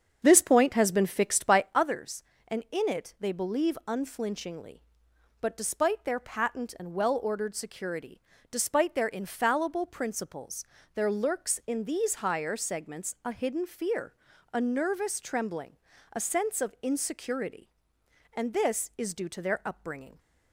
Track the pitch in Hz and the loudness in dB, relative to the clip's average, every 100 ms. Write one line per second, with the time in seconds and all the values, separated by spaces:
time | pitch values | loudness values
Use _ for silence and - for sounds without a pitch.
0 | _ _ 269 359 - 247 269 233 202 185 | _ _ 10 10 10 8 8 4 4 4
1 | 196 - 202 - - 196 - - 311 202 | 2 2 0 2 6 6 6 0 2 -2
2 | - - _ _ - 226 - 359 427 180 | -6 -14 _ _ -6 -6 -4 -2 0 -2
3 | - _ 202 180 185 240 330 262 - 240 | -6 _ -4 -2 -2 0 0 -2 -4 -4
4 | 269 - 214 202 180 165 - - _ _ | -4 -4 -6 -6 -8 -10 -14 -20 _ _
5 | _ _ _ _ 226 226 220 - 320 440 | _ _ _ _ -4 -2 -6 2 0 2
6 | - 247 - 220 233 262 240 - 180 175 | -4 -4 -6 -2 -2 -2 -8 -8 -8 0
7 | 220 269 214 208 214 - 220 - 185 170 | 0 0 -2 -2 -4 -6 -10 -8 -6 -6
8 | 131 - _ - _ 247 - 294 339 269 | -10 -20 _ -20 _ -4 0 2 2 0
9 | 226 190 190 - 233 277 330 349 349 - | -2 -2 -8 0 2 2 0 -2 -6 -4
10 | 233 - - 147 120 - - - _ - | -6 -4 -10 -12 -12 -14 -14 -20 _ 0
11 | 208 208 254 359 - - - 233 208 339 | 0 2 0 0 -2 -2 -2 -4 -2 0
12 | 440 - 185 165 156 220 - 165 156 151 | 0 0 0 0 -2 -4 -4 -4 -6 -8
13 | - - 247 226 254 294 359 - 349 - | -8 -6 -8 -4 -4 -2 -6 -4 -2 -2
14 | - _ _ - _ 233 247 247 339 381 | -4 _ _ -20 _ -2 0 0 0 -2
15 | 415 - - 247 220 165 135 _ _ - | -4 -4 -4 -4 -4 -6 -10 _ _ -20
16 | _ 233 - 339 427 - 240 - 254 277 | _ -6 -2 0 0 -2 -4 -2 -2 0
17 | - - - 262 196 - - _ _ _ | -2 -6 -6 -4 -4 -8 -20 _ _ _
18 | _ _ _ - 233 294 339 220 - - | _ _ _ -6 -4 0 0 0 -6 -6
19 | 220 175 175 - 180 220 214 - 170 143 | -6 -4 -8 -4 -2 -2 -4 -8 -10 -10
20 | 131 107 _ _ _ | -14 -20 _ _ _